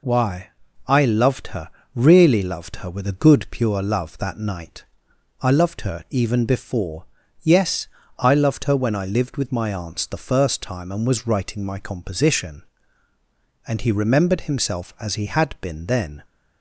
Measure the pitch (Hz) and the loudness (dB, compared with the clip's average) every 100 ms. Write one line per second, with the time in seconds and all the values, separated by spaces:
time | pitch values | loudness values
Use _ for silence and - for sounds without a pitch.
0 | 135 123 110 90 - _ - - - 143 | 0 0 0 -4 -12 _ -20 -16 0 2
1 | 135 107 127 135 - 87 78 - _ 120 | 4 4 2 0 -10 -10 -10 -18 _ 2
2 | 131 180 170 110 92 85 - - 90 92 | 8 8 8 4 0 -6 -10 -10 -8 -6
3 | 98 92 156 139 - - 117 101 98 101 | -6 4 6 6 4 -2 0 0 -2 -2
4 | 82 - 95 - 107 90 82 - _ _ | -4 -6 -8 -4 -6 -6 -10 -20 _ _
5 | _ _ _ _ 131 143 170 - 101 82 | _ _ _ _ 2 2 2 -2 -6 -8
6 | - 131 117 120 117 127 - 123 90 78 | -6 -2 0 0 0 -2 -2 -4 -4 -8
7 | - _ _ - 156 180 180 - - - | -16 _ _ -6 2 2 2 -6 -10 -20
8 | _ - 123 147 143 - - 143 123 104 | _ -2 2 4 2 0 -2 0 0 -2
9 | 95 107 123 - 135 120 110 98 85 82 | -2 -2 -2 -4 -4 -2 -2 -4 -8 -10
10 | - - - 127 139 - - 90 90 101 | -8 -10 -2 0 0 -2 -8 -12 -8 -4
11 | 117 123 117 104 95 107 98 98 - 95 | -2 -2 0 -2 -2 -8 -6 -8 -8 -10
12 | 85 92 151 - 85 73 - _ _ _ | -8 0 0 0 -6 -16 -20 _ _ _
13 | _ _ _ _ _ _ - 113 120 101 | _ _ _ _ _ _ -6 -2 0 0
14 | 107 139 175 180 - 139 - 90 - _ | 2 2 2 0 -2 -4 -4 -6 -8 _
15 | 107 107 104 156 160 - 90 78 87 123 | -8 -6 -4 -2 -2 -4 -10 -8 -4 -2
16 | 82 73 - _ _ _ | -4 -12 -20 _ _ _